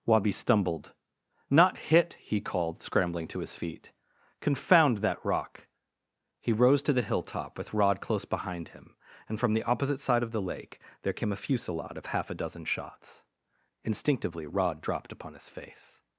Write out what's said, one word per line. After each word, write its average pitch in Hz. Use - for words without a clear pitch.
Wabi 107
stumbled. 90
"Not 170
hit!" 170
he -
called, 87
scrambling 87
to 92
his 82
feet. -
"Confound 147
that 98
rock!" 87
He 123
rose 123
to 143
the 123
hilltop 92
with -
Rod 101
close 104
behind 90
him, -
and 110
from 107
the 110
opposite 135
side 120
of 113
the 110
lake 85
there 98
came 107
a 98
fusillade -
of -
half -
a 92
dozen 82
shots. -
Instinctively 95
Rod 85
dropped 82
upon 80
his -
face. -